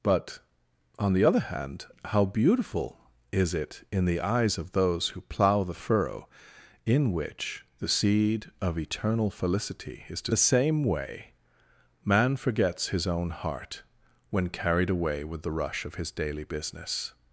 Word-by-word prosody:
But, - - +1 0.6
on 100 -2 +2
the 95 - +4
other - - +7
hand, 70 0 -6 0.2
how 105 -2 +3
beautiful 180 - +1 0.3
is 95 -3 +2
it - - -5
in 95 -2 +1
the 85 -1 +1
eyes 110 -1 +2
of 90 - -8
those 90 -3 +2
who - - -11
plough 100 0 +3
the 90 -2 -7
furrow - - -1 0.6
in 130 +1 +4
which 80 -4 -5
the - - -5
seed 105 +1 +3
of 85 -4 -1
eternal 110 +7 0
felicity 95 +2 -4
is - - -5
to - - -1
the - - +2
same 150 +4 +5
way, 70 - -3 0.7
man 110 +7 +4
forgets 105 -9 0
his 95 -1 -1
own 85 -1 -1
heart 80 - -7 0.5
when 95 -3 0
carried 90 0 +1
away 80 -6 -1
with 80 0 -9
the 85 - -3
rush 80 - -3
of - - -10
his - - -5
daily 75 0 -5
business. 75 0 -5
95 Hz, 155 wpm, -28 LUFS, 85-110 Hz, 0.7 s, other